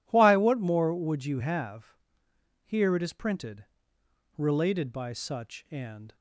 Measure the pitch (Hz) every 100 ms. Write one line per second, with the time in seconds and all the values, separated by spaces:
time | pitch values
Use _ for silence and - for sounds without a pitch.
0 | _ 233 214 196 220 254 180 170 165 175
1 | 160 151 135 135 131 170 113 110 - _
2 | _ _ _ _ _ _ _ 220 196 180
3 | 170 - 220 196 113 104 - _ _ _
4 | _ _ _ - 147 147 175 185 135 131
5 | 123 120 - 131 117 - _ 147 120 107
6 | 110 _